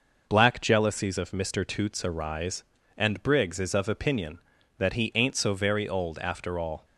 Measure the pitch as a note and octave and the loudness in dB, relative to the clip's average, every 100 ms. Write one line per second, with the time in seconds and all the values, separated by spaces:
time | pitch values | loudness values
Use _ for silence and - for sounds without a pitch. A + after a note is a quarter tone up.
0 | _ _ _ G#2 A#2+ - - A2 G#2+ - | _ _ _ 6 6 4 2 4 4 0
1 | G2+ F#2 F2 F#2 F#2+ G2+ F2+ - G#2 - | -4 -4 -4 -4 -2 -2 -4 -2 -4 -2
2 | F#2 D#2+ D#2 D#2 F2 - _ _ _ - | -4 -4 -4 -4 -4 -6 _ _ _ -2
3 | G#2+ G2 C3+ C#3+ F#2+ F2+ F#2 G2+ F#2+ G#2 | -2 0 2 2 2 -2 0 0 0 -2
4 | D3 C3 D#2+ - _ _ _ _ F#2+ A#2+ | 0 -2 -4 -10 _ _ _ _ 0 0
5 | A2 A2+ B2+ - G#2+ G2 G2+ G#2 G#2 F#2+ | 0 2 0 0 -2 0 0 0 -2 -4
6 | F2 D#2+ F2 F2 - F2 D#2+ D#2 _ | -4 -4 -6 -6 -6 -4 -6 -8 _